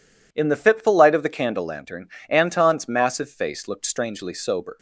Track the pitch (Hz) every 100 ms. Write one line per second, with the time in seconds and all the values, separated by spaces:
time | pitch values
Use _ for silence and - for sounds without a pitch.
0 | _ _ _ - 151 139 214 220 220 190
1 | 156 151 147 - 123 95 82 73 - 87
2 | 92 - - 151 170 175 165 160 - 120
3 | 123 - 135 - 82 73 - 101 - -
4 | 117 101 92 85 - 92 87 -